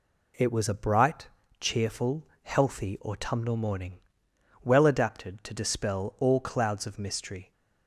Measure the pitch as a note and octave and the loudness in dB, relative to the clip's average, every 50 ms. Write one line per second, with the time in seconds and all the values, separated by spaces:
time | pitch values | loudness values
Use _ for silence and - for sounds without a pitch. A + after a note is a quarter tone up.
0 | _ _ _ _ _ _ _ - B2+ A#2+ A2+ A2+ G#2 - G#2+ - - A2 G#2 G#2+ | _ _ _ _ _ _ _ 0 0 0 2 0 0 -2 -4 -2 0 2 4 6
1 | B2 D3 D#3+ - - - _ _ _ _ _ _ - - - A#2+ A2+ A2 - - | 4 4 2 -6 -18 -20 _ _ _ _ _ _ -6 -2 0 0 -2 -2 -2 -2
2 | A#2+ B2 C#3 D#3+ D3+ _ _ _ _ - - - C#3 B2+ - - A2+ F#2+ G2 - | -2 -2 -2 -4 -8 _ _ _ _ 0 2 2 2 2 0 -6 -6 -6 -6 -8
3 | - - G2+ - - - C3+ A#2+ A#2 A#2+ A#2 A2+ A2 G#2+ G2 F#2 F#2 F#2 F#2 - | -8 -10 -8 -8 -6 -4 -4 -2 -2 -2 -2 -2 -2 -2 -2 -4 -6 -10 -12 -16
4 | _ _ _ _ _ _ _ _ _ _ _ _ - A#2+ B2 C#3 D3+ D3+ C3+ C3+ | _ _ _ _ _ _ _ _ _ _ _ _ 2 4 6 8 8 6 6 4
5 | A#2+ G#2+ - - - F#2+ F#2 A2 _ - G#2+ G#2 G#2+ - - - - G#2+ G2 F#2+ | 0 -2 -2 -10 -14 -14 -14 -12 _ -10 -8 -6 -4 -4 -4 -2 -2 -2 -2 -2
6 | G2 G#2+ - _ C3+ B2+ C3 B2+ - - - C3 A#2 G#2+ G#2 G2+ - G#2+ G2 - | -4 -6 -4 _ 2 2 2 2 0 -4 -2 0 0 0 -2 -4 -6 -10 -8 -8
7 | G2+ F#2+ - - - - G2+ F2+ F#2 _ _ _ _ _ _ _ _ | -8 -6 -6 -8 -8 -10 -12 -14 -14 _ _ _ _ _ _ _ _